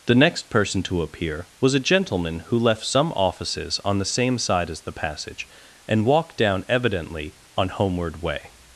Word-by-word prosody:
The 120 - +6
next 150 +7 +5
person 100 -3 +2
to 85 -1 -2
appear 80 +2 -6
was 135 +1 +4
a 130 -2 +2
gentleman 95 - +2
who 120 - +1
left 115 -2 +2
some 140 +5 +3
offices 95 - -1
on 100 0 +1
the 95 - -2
same 125 +5 +1
side 90 -7 +1
as 80 -1 -9
the - - -10
passage, - - -7 0.4
and 110 +1 +2
walked 160 +4 +3
down 100 -4 +2
evidently 90 -11 -1 0.2
on 95 - +1
homeward 90 -5 -2
way. - - -6
100 Hz, 180 wpm, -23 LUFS, 90-125 Hz, 0.4 s, The